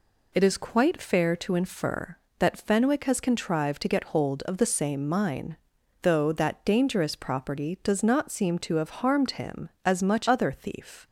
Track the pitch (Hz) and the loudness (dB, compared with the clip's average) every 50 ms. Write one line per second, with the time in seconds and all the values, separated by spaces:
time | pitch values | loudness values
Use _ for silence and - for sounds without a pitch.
0 | _ _ _ _ _ _ _ 185 190 196 - - - - - 226 262 330 - - | _ _ _ _ _ _ _ 2 2 4 2 0 -10 -2 2 2 2 2 0 -2
1 | - - - 180 170 170 170 175 - - 185 175 185 - - - - 147 - - | -4 0 2 2 2 2 0 -2 -2 -2 0 0 0 -2 -4 -4 -4 -4 -4 -4
2 | - - - _ _ _ _ _ 185 170 - - - - 214 220 247 269 294 277 | -8 -10 -16 _ _ _ _ _ 2 2 2 -2 -2 0 2 4 4 2 0 0
3 | - 277 254 - - 262 240 220 - - 175 156 147 143 147 - - 190 - 147 | 0 -2 -2 0 2 0 0 0 0 -2 -2 0 0 -2 -4 -4 -2 -2 -2 -2
4 | - - - 160 147 139 139 139 - - 185 - 233 - - - 156 143 143 139 | -2 0 0 0 2 2 -2 -4 -6 -8 0 0 0 0 0 -2 -2 -2 -2 -2
5 | 143 147 165 196 214 180 131 - - - 156 _ _ _ _ _ _ _ _ _ | -2 -2 0 0 0 0 -2 -4 -8 -10 -14 _ _ _ _ _ _ _ _ _
6 | - 180 165 151 147 151 160 151 156 151 - _ _ - 202 233 269 262 - 202 | 2 2 4 4 2 0 0 0 0 -2 -2 _ _ 2 2 2 2 2 0 0
7 | 156 151 - _ - - 131 135 - - 139 139 143 156 185 _ _ 202 202 196 | -2 -2 -4 _ -6 -4 -4 -4 -4 -6 -6 -6 -6 -8 -8 _ _ -2 0 2
8 | - 214 247 302 - - - - 208 175 170 175 - - 170 156 156 - - - | 2 2 2 2 0 -4 -4 -2 0 0 0 -2 -2 -2 0 -2 -2 -2 -6 -2
9 | - 254 277 285 269 - - - - - - - 151 - _ _ _ 185 190 180 | 0 2 2 2 0 0 -2 -6 -8 -8 -8 -12 -14 -16 _ _ _ 0 0 2
10 | 190 190 208 226 - - 254 233 214 143 131 - - - - - - - - - | 2 0 0 2 2 2 2 2 2 -2 -2 -4 -10 -10 -10 -10 -14 -18 -20 -20
11 | - _ | -20 _